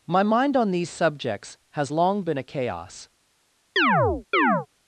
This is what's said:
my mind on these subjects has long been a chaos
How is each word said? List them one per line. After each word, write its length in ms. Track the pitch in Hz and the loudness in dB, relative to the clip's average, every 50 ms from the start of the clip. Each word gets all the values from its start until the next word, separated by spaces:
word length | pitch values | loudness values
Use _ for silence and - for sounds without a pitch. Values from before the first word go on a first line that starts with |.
| _ | _
my 160 | - 170 185 208 | 2 2 2 4
mind 340 | 208 220 233 269 285 269 | 4 2 2 2 2 2
on 140 | 262 233 202 | 2 2 2
these 180 | 180 175 175 156 | 0 -2 -2 -6
subjects 680 | - - 180 160 151 139 - 123 101 98 - - - _ _ _ | -2 0 0 0 0 0 -4 -4 -4 -4 -8 -18 -20 _ _ _
has 220 | - 151 147 127 | -6 -4 -4 -2
long 320 | 147 160 175 185 202 208 185 | 0 2 2 2 2 0 -2
been 140 | 170 151 | -4 -4
a 60 | 135 127 | -4 -6
chaos 640 | - - 147 127 117 92 85 85 98 - - - _ _ _ _ _ _ _ _ _ _ _ _ _ _ - 1077 - 906 719 554 440 349 - - _ - - - - 679 554 - _ _ _ _ | -6 -6 -4 -4 -4 -4 -6 -10 -14 -18 -20 -20 _ _ _ _ _ _ _ _ _ _ _ _ _ _ 0 2 4 4 2 2 2 0 -4 -6 _ 0 2 2 2 2 0 -2 _ _ _ _